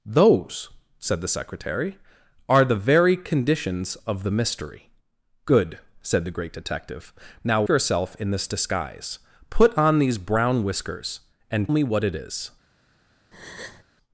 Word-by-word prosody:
"Those," 110 - +4 0.3
said - - -3
the - - -6
secretary, 190 +4 -4 0.5
"are 135 +1 +7
the 120 -2 +2
very 165 - +5
conditions 125 - -2
of 100 -3 -4
the 100 - -2
mystery." 110 -9 -3 0.6
"Good," - - +3 0.2
said 85 - 0
the 90 - -6
Great 85 -1 -8
Detective, - - -9 0.3
"now 110 -2 +2
yourself 110 -10 +1
in 100 -2 -4
this 95 0 -2
disguise, - - -3 0.3
put 230 -3 +5
on 155 0 +5
these 125 -5 +2
brown 110 +5 +1
whiskers 95 -3 -4 0.3
and 110 +1 -2
me 150 -1 +3
what 110 -4 -1
it 100 -6 -1
is." 80 - -7
110 Hz, 130 wpm, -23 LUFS, 100-145 Hz, 0.6 s, are